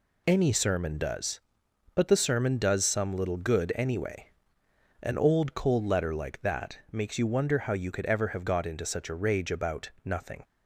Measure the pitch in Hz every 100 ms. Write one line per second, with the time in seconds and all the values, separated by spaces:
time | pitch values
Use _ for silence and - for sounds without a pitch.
0 | _ _ - 190 170 107 104 90 85 76
1 | 76 58 - - _ _ _ _ _ -
2 | 180 202 - 120 127 127 104 98 - 104
3 | 98 92 92 90 107 110 85 - 127 110
4 | - - - _ _ _ _ _ _ _
5 | - - 151 160 151 - 139 123 104 92
6 | 82 78 69 - 98 69 - - - 110
7 | 104 - 113 123 143 147 - 101 90 95
8 | 95 107 110 92 92 90 85 80 82 87
9 | - 82 107 98 85 82 85 78 - -
10 | 95 90 - - - _